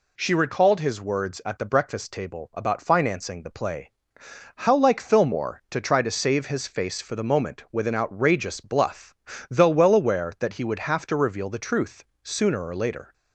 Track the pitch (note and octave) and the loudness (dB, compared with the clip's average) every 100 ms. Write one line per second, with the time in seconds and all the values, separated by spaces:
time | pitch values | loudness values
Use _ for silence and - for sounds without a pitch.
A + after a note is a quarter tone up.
0 | _ - - E3+ D3+ - F#3+ G3+ D3+ G#2 | _ -8 -2 0 0 4 4 4 0 -4
1 | G2+ G2 G2 - - G#2 G#2+ C3 D3 A2 | -2 -2 -2 -6 -8 -6 0 0 0 -8
2 | - - F#2 E2+ D2+ F#2 G#2 - - F3 | -8 -10 -10 -10 -12 -6 -4 -4 2 2
3 | C3+ F#2 - F2 E2 - G#2 D#2 C#2 _ | 2 -4 -8 -12 -12 -8 -6 -6 -10 _
4 | _ _ - - - - - C#4 C4+ A#3 | _ _ -20 -20 -20 -2 2 4 4 2
5 | - A3 D3+ E2 C2 - _ C#3 - C#3 | 4 4 4 0 -4 -10 _ -8 2 2
6 | A#2 - C3 C#3 C#3 C#3+ - - F#2 - | 2 -2 0 0 -2 -8 -6 -4 -4 -6
7 | - A2 A2+ D3 G2+ C2 - A2+ A2 A2 | -8 -6 0 0 0 -8 -8 -4 -2 -2
8 | A2+ G2 C#3 E3+ G2 - - C#3 - - | -4 0 2 2 -2 -10 -4 0 0 -2
9 | - _ - - - B2 E3+ D3+ F3 G#3+ | -20 _ -18 -18 -4 4 6 8 6 6
10 | B2 F#2+ E2+ - A#2 - A#2 G#2 - D#3+ | 4 0 -2 -4 -6 -4 -4 -4 -2 -4
11 | - D3+ C3 G2 G2 A2 - A#3 - - | -2 0 0 0 -6 -6 -2 -2 -2 -8
12 | - _ - - G#3 A#2 E2+ F2+ A#2 C#2+ | -20 _ -12 0 0 0 -4 -4 -4 -4
13 | - _ _ | -14 _ _